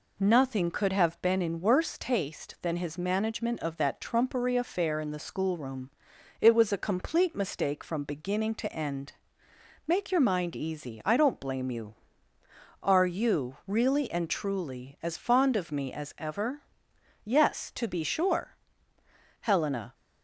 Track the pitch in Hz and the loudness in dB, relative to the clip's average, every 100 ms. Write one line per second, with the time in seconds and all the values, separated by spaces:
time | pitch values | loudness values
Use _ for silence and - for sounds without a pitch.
0 | _ _ 196 233 262 214 170 - 196 190 | _ _ 4 4 4 0 -2 0 0 2
1 | 170 - 175 190 170 165 185 277 320 - | 2 2 0 0 0 0 2 2 2 -8
2 | - 233 147 - - - 175 175 175 170 | -2 -2 -2 -8 -18 -6 -2 -2 -2 -2
3 | 180 185 220 220 233 240 165 165 143 - | -2 0 -2 -2 -4 -2 -4 0 -2 -2
4 | - 233 254 254 247 247 240 - 165 156 | -2 0 0 0 0 0 -2 -2 0 0
5 | 151 151 - - 190 175 135 135 131 _ | -4 -6 -6 -2 -2 -2 -4 -6 -10 _
6 | _ - - _ 220 226 220 196 - 185 | _ -20 -20 _ 6 6 2 2 0 -2
7 | - 330 359 202 196 - 147 151 - 151 | 0 2 2 0 -6 -2 -2 -2 -4 -4
8 | 143 147 190 208 220 220 - - 147 139 | -4 -6 -2 0 0 -2 -6 -4 -4 -4
9 | 139 _ _ _ _ - - - - 370 | -8 _ _ _ _ -20 -20 -12 -2 -2
10 | 403 359 240 185 180 123 160 156 123 110 | 2 2 4 2 0 -4 -6 -6 -8 -6
11 | - 247 294 - 135 131 127 117 107 - | 0 4 4 2 -4 -2 -2 -4 -6 -12
12 | _ _ _ _ _ - - - - 190 | _ _ _ _ _ -20 -20 -6 2 4
13 | 185 175 233 175 127 135 - 214 247 277 | 4 2 2 2 0 -8 -2 2 4 2
14 | 285 175 165 - 202 196 160 127 131 - | 0 -2 -2 -2 -2 -2 -4 -8 -10 -6
15 | 170 - - 247 277 226 165 143 139 - | -6 -6 2 4 4 0 -2 -4 -2 -4
16 | 143 - 156 156 226 294 _ _ _ _ | -8 -6 -6 -4 -4 -6 _ _ _ _
17 | _ _ - 262 247 - - - 220 175 | _ _ 0 4 4 0 -12 -6 -4 -4
18 | 151 - 370 - - _ _ _ _ _ | -4 -2 0 0 -4 _ _ _ _ _
19 | _ _ _ _ - 190 151 127 107 _ | _ _ _ _ 0 2 2 -2 -6 _
20 | _ _ | _ _